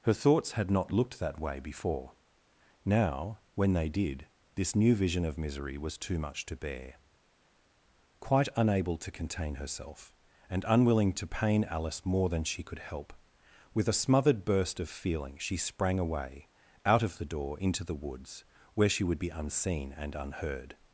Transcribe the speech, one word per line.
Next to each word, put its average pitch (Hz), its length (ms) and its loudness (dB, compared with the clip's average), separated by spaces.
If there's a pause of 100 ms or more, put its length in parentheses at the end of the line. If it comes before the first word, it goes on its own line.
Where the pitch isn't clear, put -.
Her 107 100 4
thoughts 147 400 4
had 98 180 0
not 95 200 2
looked 117 280 0
that 73 200 -4
way 73 200 -4
before; 69 540 -6 (720)
now, 98 540 2 (160)
when 98 200 4
they 82 140 2
did, 76 380 -2 (300)
this 95 200 -2
new 113 200 6
vision 90 280 2
of 78 140 -2
misery 71 400 -6
was 76 180 -6
too - 220 -4
much 76 300 -6
to - 80 -8
bear. 65 400 -10 (1200)
Quite 135 360 2
unable 98 420 2
to - 140 -8
contain 78 440 -6
herself, - 600 -12 (340)
and 92 180 -2
unwilling 113 460 6
to 95 140 -6
pain 107 380 2
Alice 80 380 -4
more 92 260 2
than 82 140 0
she - 200 -4
could - 160 -10
help, - 340 -10 (600)
with 107 120 2
a 110 140 2
smothered 131 420 4
burst 95 360 0
of 85 100 -4
feeling 73 480 -4
she - 200 -6
sprang 92 420 0
away, 71 500 -4 (340)
out 113 200 4
of 98 160 -4
the - 60 -6
door, 73 340 -6
into 92 240 0
the 85 120 -4
woods, 69 480 -10 (300)
where 104 160 4
she - 140 0
would 85 160 0
be 87 100 -4
unseen 76 640 -4
and 73 240 -8
unheard. 69 640 -8 (160)